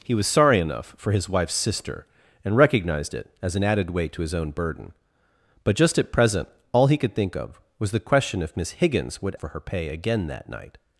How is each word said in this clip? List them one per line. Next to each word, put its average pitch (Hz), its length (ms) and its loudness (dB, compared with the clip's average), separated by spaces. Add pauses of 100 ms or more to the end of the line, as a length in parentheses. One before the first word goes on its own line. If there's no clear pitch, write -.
He 127 100 -2
was 104 140 0
sorry 143 320 6
enough 73 380 -4
for - 140 -2
his 95 180 0
wife's 90 240 0
sister, - 540 -6 (360)
and 101 140 0
recognized 87 560 2
it 55 160 -10 (120)
as 90 140 -4
an 98 80 0
added 101 280 0
weight 85 220 -2
to - 80 -8
his 80 120 -4
own 82 180 -4
burden, 76 420 -6 (720)
but 107 120 2
just 160 220 4
at - 140 -2
present 104 380 2 (220)
all 127 160 6
he 147 100 4
could 120 180 -2
think 98 200 -2
of 60 240 -8 (200)
was 104 120 -2
the 107 80 -2
question 131 420 0
if - 160 -4
Miss 87 140 -4
Higgins 107 500 -2
would 98 180 -6
for 78 100 -10
her 78 100 -12
pay 82 300 -6
again 87 380 -2
that 65 200 -10
night. - 300 -14 (220)